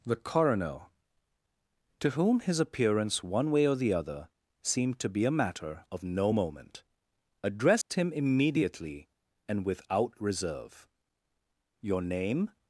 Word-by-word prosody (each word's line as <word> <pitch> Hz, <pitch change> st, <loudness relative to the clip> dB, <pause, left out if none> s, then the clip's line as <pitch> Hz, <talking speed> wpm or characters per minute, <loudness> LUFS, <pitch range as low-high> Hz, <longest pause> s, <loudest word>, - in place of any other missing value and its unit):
The 115 Hz, -1 st, 0 dB
coroner, 115 Hz, -, 0 dB, 1.1 s
to 150 Hz, -, +2 dB
whom 185 Hz, -, +3 dB
his 180 Hz, -7 st, -1 dB
appearance 105 Hz, -8 st, +1 dB
one 115 Hz, +12 st, -1 dB
way 145 Hz, 0 st, +5 dB
or 140 Hz, -, +3 dB
the 125 Hz, -6 st, +1 dB
other 80 Hz, -2 st, -5 dB, 0.3 s
seemed 125 Hz, -1 st, +1 dB
to -, -, -3 dB
be 105 Hz, +3 st, 0 dB
a 140 Hz, +5 st, +2 dB
matter 80 Hz, -, -3 dB
of -, -, -9 dB
no 95 Hz, +4 st, +1 dB
moment, 90 Hz, -9 st, -3 dB, 0.6 s
addressed 120 Hz, -, +3 dB
him 175 Hz, -2 st, 0 dB
immediately 135 Hz, -, 0 dB, 0.4 s
and 105 Hz, -2 st, -2 dB
without 95 Hz, -1 st, -1 dB
reserve: 100 Hz, -3 st, -5 dB, 0.9 s
"Your 95 Hz, -3 st, -2 dB
name?" 95 Hz, -, -2 dB
110 Hz, 130 wpm, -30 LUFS, 95-145 Hz, 1.1 s, way